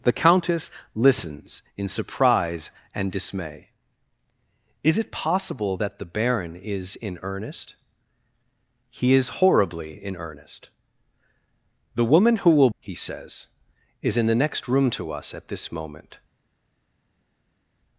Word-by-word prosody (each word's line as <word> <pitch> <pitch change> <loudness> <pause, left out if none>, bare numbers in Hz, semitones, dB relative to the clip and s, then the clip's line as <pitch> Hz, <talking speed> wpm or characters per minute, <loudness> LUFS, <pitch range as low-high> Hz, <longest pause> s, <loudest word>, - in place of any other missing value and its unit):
'The 120 - +4
Countess 170 -1 +3 0.2
listens 110 - +2 0.2
in 100 0 -3
surprise 85 -3 +2 0.2
and 95 -1 -2
dismay. 90 -5 -3 1.1
Is 160 +2 +4
it 225 - -2
possible 155 - -1
that 100 +1 -4
the - - -7
Baron 100 -2 -1
is 95 0 -4
in 95 -6 -8
earnest? 95 +2 -5 1.1
He 125 +1 +1
is 130 -1 +2
horribly 85 - +3
in 100 0 -8
earnest. 80 -4 -10 1.3
"The 120 0 +2
woman 195 - +6
who 180 -4 +5
will," 140 -5 +7
he - - -11
says, - - -4 0.5
"is - - 0
in 115 -2 +2
the 115 +2 +3
next 150 -3 -1
room 135 +1 +4
to - - -5
us - - -5
at - - -13
this - - -2
moment. 80 -2 -11
105 Hz, 125 wpm, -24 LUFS, 90-135 Hz, 1.3 s, will